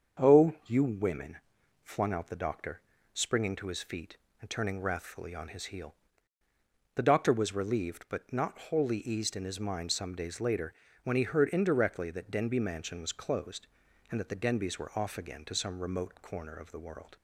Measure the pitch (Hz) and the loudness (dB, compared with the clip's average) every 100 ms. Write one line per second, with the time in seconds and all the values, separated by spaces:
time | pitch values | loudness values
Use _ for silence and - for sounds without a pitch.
0 | _ - 135 147 160 - - 120 139 101 | _ 4 10 10 10 2 0 2 2 2
1 | 98 73 71 - _ _ _ _ - - | 0 0 -8 -14 _ _ _ _ -10 -2
2 | 104 90 - 87 87 - 80 - _ _ | 0 0 -6 -4 -4 -4 -8 -10 _ _
3 | _ - - 117 104 95 98 87 - 90 | _ -4 0 2 0 -2 -6 -6 -6 -8
4 | 80 - _ _ 107 - 104 95 95 87 | -10 -20 _ _ -10 -4 -4 -2 -2 -2
5 | - - 87 85 78 92 - 95 76 _ | -6 -12 -10 -10 -10 -10 -10 -10 -12 _
6 | _ _ _ _ _ _ _ _ _ - | _ _ _ _ _ _ _ _ _ 0
7 | 127 151 - 113 101 101 98 117 85 - | 6 6 6 4 2 0 0 0 -2 -6
8 | - 98 - 123 147 - - 160 135 110 | -8 -8 -4 -2 -2 -6 -2 0 2 0
9 | 117 110 107 101 95 95 104 90 85 - | -2 -2 -2 -4 -6 -4 -4 -4 -4 -4
10 | 92 90 85 - 120 101 80 - _ _ | -4 -6 -6 -2 0 0 -2 -10 _ _
11 | 127 127 120 156 143 170 190 131 107 - | 0 0 2 4 4 4 4 4 2 0
12 | 85 87 - 107 117 123 104 82 - 87 | -6 -6 -4 -2 0 0 0 -4 -8 -8
13 | 80 - - 120 80 - - _ _ _ | -8 -8 -2 -2 -2 -14 -16 _ _ _
14 | _ 117 95 98 120 120 95 - 78 107 | _ -6 -4 -2 0 0 0 -4 -4 -2
15 | 104 - 82 69 78 98 95 90 90 92 | -2 -4 -10 -12 -6 -4 -4 -4 -2 -2
16 | 92 - - 90 78 80 82 78 80 76 | -4 -10 -10 -10 -8 -12 -12 -12 -12 -12
17 | - - | -16 -20